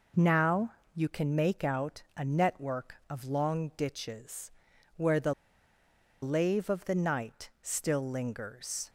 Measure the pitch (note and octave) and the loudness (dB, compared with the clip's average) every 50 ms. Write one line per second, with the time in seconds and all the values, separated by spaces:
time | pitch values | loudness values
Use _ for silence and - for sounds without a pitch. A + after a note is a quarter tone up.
0 | _ _ - E3+ E3+ E3+ E3 D#3+ D#3+ D#3+ F3 F#3+ A3+ A3+ - _ _ _ _ E3 | _ _ 4 4 6 6 6 6 4 4 4 2 0 -2 -6 _ _ _ _ -2
1 | D#3+ D3+ - - D#3 C#3+ D3 D#3 D#3 F3 G3 - - C#3+ C3+ C3 C#3 D3+ _ - | -2 -2 0 -2 0 2 2 4 2 2 2 0 -2 0 0 0 -2 -4 _ -14
2 | - _ _ - C#3+ C3+ C#3+ D#3+ F3+ F3+ - - C#3+ C3+ C3 B2+ - - - - | -20 _ _ -6 -2 0 2 2 2 2 2 -2 -6 -4 -4 -6 -6 -12 -20 -20
3 | _ _ D3 B2+ B2+ C3 C#3 C#3+ D3 D#3 D#3+ D#3+ D#3+ D3 _ - D3+ C3+ - - | _ _ -12 -10 -6 -4 -2 0 0 0 0 -2 -4 -6 _ -4 -4 -4 -4 -8
4 | - - A2+ A2 - - - - - - - - _ _ _ _ _ _ _ - | -10 -10 -10 -12 -14 -14 -14 -14 -14 -14 -18 -20 _ _ _ _ _ _ _ 0
5 | E3 D#3+ D#3 D#3 C#3+ D3+ C#3 _ _ _ _ _ _ _ _ _ _ _ _ _ | 2 2 2 2 2 0 -2 _ _ _ _ _ _ _ _ _ _ _ _ _
6 | _ _ _ _ C3+ C3 C#3+ D#3+ E3+ F3+ G3 G#3 F#3+ - G3+ F3+ - - F#3 F3+ | _ _ _ _ -4 0 0 2 2 2 2 0 0 -2 -4 -4 -2 -2 0 0
7 | E3+ E3+ D3 B2+ A#2 A2+ _ _ - - _ _ _ - - - - E3 D3+ C#3 | 2 2 0 -2 -4 -8 _ _ -20 -20 _ _ _ -6 -6 -2 0 0 0 0
8 | C3+ C3 B2+ C3 B2+ B2 A2 - A2 G#2 B2 B2 - - - - - - | 0 -2 -4 -2 -4 -4 -4 -6 -10 -10 -12 -14 -12 -10 -8 -8 -8 -8